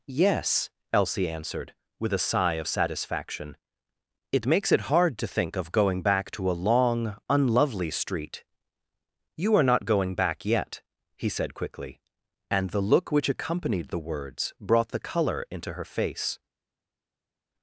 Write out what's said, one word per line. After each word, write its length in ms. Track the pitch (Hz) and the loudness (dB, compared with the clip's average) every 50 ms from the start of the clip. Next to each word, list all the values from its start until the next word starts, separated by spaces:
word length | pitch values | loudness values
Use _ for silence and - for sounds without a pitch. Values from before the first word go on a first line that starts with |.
| _ | _
"Yes," 640 | - 127 135 180 202 160 92 - - - - - - _ _ _ _ | -6 0 2 4 4 4 2 0 0 -2 -2 -2 -6 _ _ _ _
Elsie 380 | - 104 98 - - 104 92 82 | 2 2 2 2 0 -2 -2 -2
answered, 440 | 82 80 78 - - 78 71 - _ _ _ _ _ _ | -2 -6 -6 -6 -6 -8 -8 -10 _ _ _ _ _ _
with 140 | 113 101 98 | -2 -2 0
a 120 | 92 - | 0 0
sigh 300 | - - 107 92 87 82 | 0 0 2 2 2 0
of 120 | 80 78 | -2 -4
satisfaction; 920 | - - 101 87 80 80 - - - 87 78 78 - - - 78 73 71 _ _ _ _ _ _ _ _ _ _ _ _ _ _ _ | -4 0 0 0 0 0 -6 -6 -4 -6 -6 -6 -8 -10 -8 -8 -10 -12 _ _ _ _ _ _ _ _ _ _ _ _ _ _ _
"it 140 | - 127 - | -2 0 2
makes 260 | 135 156 196 - - | 2 0 2 4 2
it 200 | 170 117 101 107 | 2 2 2 2
hard 260 | 139 170 180 165 120 | 4 4 4 2 0
to 100 | - 120 | -2 -6
think 280 | - - 113 92 82 - | -2 0 -2 -2 0 -2
of 160 | 92 85 - | -4 -4 0
going 300 | - 107 104 98 92 92 | 2 4 4 4 2 2
back 300 | 87 101 98 98 95 - | 2 2 2 2 0 -6
to 180 | - - 95 92 | -8 -2 -2 0
a 60 | 90 | 0
'long, 640 | 85 90 104 117 127 127 123 117 117 117 110 101 - _ | 0 2 2 4 4 4 2 2 0 -2 -4 -6 -8 _
unlovely 600 | - 139 143 139 123 110 120 143 143 117 95 90 80 | 0 2 2 4 4 4 4 4 2 0 -4 -4 -4
street.'" 540 | - - - - 98 82 76 - - - _ _ _ _ _ _ _ _ _ _ _ _ _ _ _ _ _ _ _ | -4 -6 -6 -4 -4 -4 -4 -8 -12 -18 _ _ _ _ _ _ _ _ _ _ _ _ _ _ _ _ _ _ _
"You 180 | - 170 220 220 | -2 2 4 4
are 80 | 180 139 | 6 6
not 200 | 127 123 - 104 | 4 2 2 2
going 320 | 104 107 98 95 92 92 | 2 2 2 2 0 0
back 300 | 95 95 87 80 _ - | -2 -2 -2 -2 _ -2
yet," 360 | 101 113 107 - _ - - _ _ _ _ _ _ _ | 0 0 0 0 _ -10 -18 _ _ _ _ _ _ _
he 120 | _ - 107 | _ -4 -4
said 240 | - - 82 69 - | -2 -2 -4 -4 -4
quickly. 460 | - 87 80 - - 71 67 67 _ _ _ _ _ _ _ _ _ _ _ | -6 -6 -6 -6 -10 -10 -10 -12 _ _ _ _ _ _ _ _ _ _ _
And 220 | 101 98 95 95 | -2 0 0 0
the 100 | 98 101 | 0 -2
look 300 | 98 101 135 170 180 - | 2 4 2 2 2 2
which 180 | 151 147 143 - | -2 0 0 0
accompanied 600 | 131 - - - 170 180 - 139 107 87 78 - | -4 -4 -4 -4 -4 -4 -2 -2 -2 -2 -4 -4
the 100 | - 85 | -6 -6
words 540 | 76 80 78 73 69 69 67 - - - - _ | -4 -4 -6 -6 -6 -8 -8 -8 -8 -8 -8 _
brought 280 | 104 92 113 117 117 | 0 2 2 2 2
the 180 | _ - 113 - | _ -6 -8 -8
colour 400 | - - 170 160 120 80 69 - _ | -4 -2 0 0 0 0 -4 -6 _
into 220 | - 87 - - 82 | -8 -8 -8 -8 -8
her 100 | 80 85 | -8 -10
face. 560 | - - - 104 85 73 - - - - _ _ _ _ _ _ _ _ _ _ _ _ _ _ _ _ _ _ _ _ _ _ _ _ _ | -6 -2 -2 -2 -2 -2 -4 -6 -8 -8 _ _ _ _ _ _ _ _ _ _ _ _ _ _ _ _ _ _ _ _ _ _ _ _ _